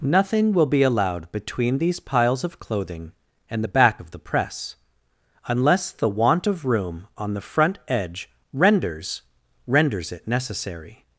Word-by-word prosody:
Nothing 195 +8 +3
will 170 -4 +5
be 145 0 +2
allowed 95 -10 +1
between 120 +5 -2
these 175 +4 0
piles 125 0 +1
of 175 -1 -6
clothing 90 -6 -6 0.4
and 110 -1 -2
the 110 -3 -4
back - - +6
of - - -16
the - - -13
press, - - -4 0.7
unless 145 +10 +3
the 110 - -1
want 120 - +2
of 190 -8 -1
room 95 -7 -2
on 105 -1 -4
the 100 - -5
front 160 - +1
edge 100 -5 -4 0.2
renders 140 - +2 0.5
renders 125 - +2
it 90 +2 -12
necessary. 100 - -5
120 Hz, 150 wpm, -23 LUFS, 95-155 Hz, 0.7 s, back